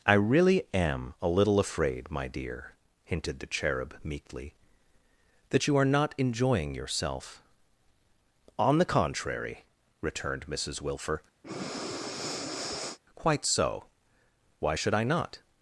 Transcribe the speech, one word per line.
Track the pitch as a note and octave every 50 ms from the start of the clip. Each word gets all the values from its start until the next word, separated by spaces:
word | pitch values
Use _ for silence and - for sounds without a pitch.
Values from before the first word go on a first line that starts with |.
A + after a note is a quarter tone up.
| _
'I | - G#2
really | G2+ G2+ G#2+ C3 E3 F3+ F#3 F#3+ F#3 - _ -
am | F#2+ F2 D2+ C#2 B1+ B1+ C2 - _
a | -
little | F2 E2+ F#2+ G2+ G#2+ G2+ G2+
afraid, | F#2+ - - - D#2 C#2 B1+ B1+ B1 -
my | D#2 C#2+ C2+
dear,' | B1+ - C2+ B1+ B1 B1 B1 - - - _ _ _ _ _ _
hinted | - F#2 E2 - E2+ C#2 C2
the | -
cherub | - - - - D2+ C2+ B1+ C2 - - - -
meekly, | D#2+ D2 C#2+ _ - - B1+ C2+ D2 _ _ _ _ _ _ _ _ _ _ _ _ _ _ _ _ _ _ _ _
'that | - C3 -
you | - C#3+
are | C#3 C3+
not | C3+ C#3 C#3+ D3+ D#3 -
enjoying | - C3+ B2+ A#2 A2 B2+ C3 B2+ F#2+ D2+ C#2+ C2+
yourself?' | B1+ C2 - - - F2+ D2 C2+ C2 - - - - _ _ _ _ _ _ _ _ _ _ _ _ _ _ _ _ _ _ _ _ _ - _
'On | - G#2+ B2+ C#3+ D#3+
the | F3+
contrary,' | - - C3 F2 C#2+ C2+ - - - B1 A#1+ A#1+ A#1 A#1 - _ _ _ _ _ _ _ _
returned | - D#2 - - - C#2+ C#2 C2+ C#2
Missus | D2+ D2 - - D2+ C#2+ -
Wilfer, | D2 C#2+ C#2 C#2 - - D#2 D#2 - _ _ _ - - - - - - - - - - - - - - - - - - - - - - - - - - - - - - - - _ _ _
'quite | - - E3 D3+ C3+ -
so. | - - - E2+ A#1+ G#1 G1+ - _ _ _ _ _ _ _ _ _ _ _ _ _ _ _
Why | D#2 D2+ D2+
should | D#2 - G#2+ G2+
I | G#2+ A2
not? | B2 D#3+ E3+ - - - - _ _ _ _